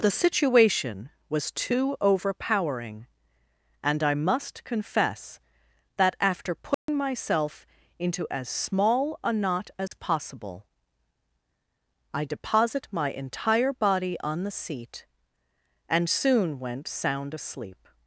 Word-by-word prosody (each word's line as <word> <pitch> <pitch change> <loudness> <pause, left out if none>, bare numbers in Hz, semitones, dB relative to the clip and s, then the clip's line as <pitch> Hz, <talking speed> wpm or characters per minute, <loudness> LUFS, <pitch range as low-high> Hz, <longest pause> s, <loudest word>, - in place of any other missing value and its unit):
The 210 - +5
situation 220 - +4 0.2
was 150 -1 -1
too 265 +3 0
overpowering, 180 - 0 0.8
and 150 +1 +1
I 145 -1 +4
must 180 - -1
confess 225 -3 -2 0.6
that 185 -1 +4
after 185 -3 +1
putting 295 +1 -3
myself 250 - -1 0.3
into 175 0 -2
as 130 -2 -4
small 235 - +1
a - - 0
knot 185 -4 -1
as 190 -1 -5
possible 110 - -5 1.5
I 145 +2 -1
deposit 230 - +1
my 150 -6 -1
entire 220 - +1
body 185 -6 +1
on 155 +5 -3
the 205 - -4
seat 125 - -8 0.8
and 170 +2 +3
soon 195 - +3
went 125 +2 -6
sound 140 +2 -2
asleep. 115 -10 -9
180 Hz, 110 wpm, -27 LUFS, 145-220 Hz, 1.5 s, The